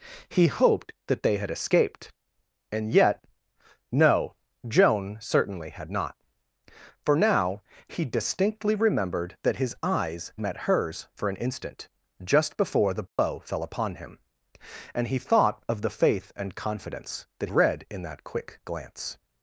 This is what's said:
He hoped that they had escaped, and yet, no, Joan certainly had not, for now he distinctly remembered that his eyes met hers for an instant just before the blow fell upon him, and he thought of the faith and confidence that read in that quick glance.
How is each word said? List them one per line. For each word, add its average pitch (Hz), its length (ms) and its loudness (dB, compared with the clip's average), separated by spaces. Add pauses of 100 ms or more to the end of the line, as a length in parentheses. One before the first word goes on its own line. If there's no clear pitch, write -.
(280)
He 175 180 6
hoped 147 460 2 (120)
that 127 160 0
they 104 160 2
had 101 140 -4
escaped, - 600 0 (600)
and 110 200 -4
yet, 135 320 4 (680)
no, 120 440 4 (320)
Joan 110 540 4
certainly 92 480 -2
had 80 220 -10
not, 95 260 -4 (880)
for 147 100 4
now 117 460 2 (260)
he - 160 -4
distinctly 196 720 -2
remembered 101 680 0
that 117 180 0
his 123 220 -2
eyes 92 560 -4
met 104 320 -4
hers 98 460 0
for 104 120 -2
an 98 80 -4
instant - 520 -8 (340)
just 143 340 2
before 104 380 2
the 104 80 -6
blow 82 380 -2
fell 82 240 -4
upon 101 320 -4
him, - 240 -14 (760)
and 120 140 0
he 131 100 0
thought 139 500 2
of 107 140 -2
the 107 80 0
faith 123 460 0
and 98 180 -6
confidence - 720 -8 (140)
that 101 100 -2
read 110 380 0
in 95 140 -8
that 80 200 -10
quick - 400 -10
glance. - 540 -10 (260)